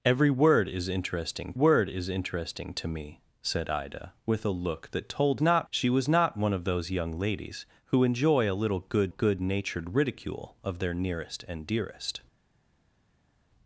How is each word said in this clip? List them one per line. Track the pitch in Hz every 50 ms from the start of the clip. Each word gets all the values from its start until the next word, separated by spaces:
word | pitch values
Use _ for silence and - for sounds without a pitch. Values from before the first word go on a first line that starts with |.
| _
'Every | 123 127 127 147 147
word | 135 123 147 160 151 120 98
is | 85 90 92 87 95
interesting | 92 95 92 - - 85 82 - - - - -
word | - 123 143 160 156 123 101 82
is | 76 92 90 92
interesting | 92 95 90 - - 85 82 - - - 85 80
to | - - - 85
me,' | 80 78 73 76 - _ _ _ _ _
said | - - - 87 80 76
Ida, | 76 73 69 71 - - - - _ _ _
with | - 110 107 -
a | 107 95
look | 90 87 87 80 - - -
that | - 101 - -
told | - - 143 143 135 110
not | 151 165 170 165 - -
she | - - - 127
was | 127 131 123
not | 131 160 170 170 - -
one | 104 104 104 101
of | 92 87
those | 95 90 87 85 82
young | 92 87 82 82 80 82
ladies | 95 107 101 80 - - 98 - - _ _ _ _
who | _ - 127 127
enjoy | 123 123 117 139 160 151 131 113 104
a | 95
little | 98 110 107 98 90
good | - _ - 107 98
good | 92 - - 107 107 98 90
natured | 92 92 95 101 98 - - 90 82 85 92
ridicule | 131 151 131 - - - 90 - - - - - _ -
of | 98 87 87
their | 92 87 87
nearest | 87 92 92 87 82 78 - - - - -
and | 87 80 78 78
dearest. | 107 113 101 - - - - - - - - _ _ _ _ _ _ _ _ _ _ _ _ _ _ _ _ _ _ _ _ _ _ _ _ _ _ _ _